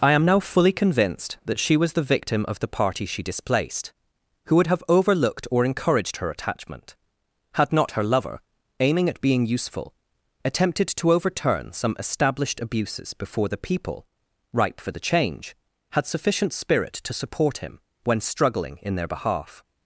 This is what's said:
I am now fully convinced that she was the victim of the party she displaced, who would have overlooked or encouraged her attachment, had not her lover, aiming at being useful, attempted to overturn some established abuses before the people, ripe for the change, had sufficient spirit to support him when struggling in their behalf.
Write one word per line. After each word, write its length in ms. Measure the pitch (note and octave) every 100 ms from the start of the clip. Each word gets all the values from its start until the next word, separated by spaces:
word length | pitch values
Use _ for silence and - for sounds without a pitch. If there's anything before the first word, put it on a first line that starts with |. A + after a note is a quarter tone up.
I 100 | C3+
am 120 | D3
now 140 | E3 G3
fully 320 | - F#3 F3+
convinced 680 | F#3 G3 B2+ G2 - - -
that 140 | - A2
she 180 | - D#3
was 160 | E3
the 160 | - C3+
victim 340 | C#3 - A2 G#2+
of 120 | G#2
the 80 | -
party 380 | - G2+ -
she 160 | G2+ -
displaced, 720 | F#2+ - - A#2+ C#2+ - - _ _ _ _ _ -
who 80 |
would 100 | E3
have 180 | D#3+ F3 -
overlooked 580 | F3 F#3+ F#3 A#2+ - -
or 120 | B2
encouraged 540 | B2 C3+ - C3 F#2 -
her 140 | F2
attachment, 640 | D2+ - - - C2+ - - _ _ _ _ _
had 180 | - D3
not 200 | D#3 -
her 120 | -
lover, 380 | G#2+ B2+ D2 - _ _ _ _
aiming 300 | C3 E3+ F3
at 120 | -
being 240 | C3+ B2+
useful, 480 | A2+ B2 - - - _ _ _ _ _
attempted 440 | C3+ - F3+ - G3
to 260 | - E3
overturn 580 | E3+ F#3 - C#3 F2 A1+
some 240 | - A2+ -
established 600 | - - C#3 C#3 C#3 -
abuses 540 | A#2 A2+ G#2 - -
before 340 | - G2 - G2+
the 140 | G#2
people, 460 | - F3+ - - _ _ _ _ _
ripe 300 | A#2 G2+ -
for 100 | -
the 80 | -
change, 560 | - E3+ A2+ C2+ - - _ _ _
had 160 | - -
sufficient 440 | D#3+ - - F#3+
spirit 420 | - - C#3+ F2+
to 200 | - -
support 460 | A#2+ - - D3+ -
him 180 | - - _ _
when 180 | - A2
struggling 580 | - - C#3 A#2 C#2 D2+
in 140 | G2+
their 120 | F#2 E2+
behalf. 560 | - A2+ F2 C#2+ - _ _